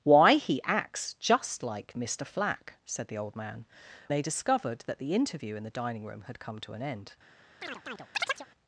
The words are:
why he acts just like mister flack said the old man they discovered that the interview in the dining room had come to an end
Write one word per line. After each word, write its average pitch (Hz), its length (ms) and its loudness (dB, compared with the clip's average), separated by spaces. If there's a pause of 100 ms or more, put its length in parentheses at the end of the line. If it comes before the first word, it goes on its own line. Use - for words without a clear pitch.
why 160 340 10
he 143 260 0
acts - 500 -4
just - 480 0
like 107 340 -8
mister 120 300 -6
flack - 480 -4 (140)
said - 220 -8
the 107 100 -6
old 107 160 -8
man 110 320 -10 (420)
they 147 120 2
discovered 151 580 -2
that - 200 -8
the 143 160 -2
interview 160 400 -2
in 107 80 -6
the 110 80 -8
dining 117 320 -6
room 107 200 -12
had - 180 -14
come 110 180 -10
to - 140 -12
an 107 80 -10
end 123 320 -8 (1500)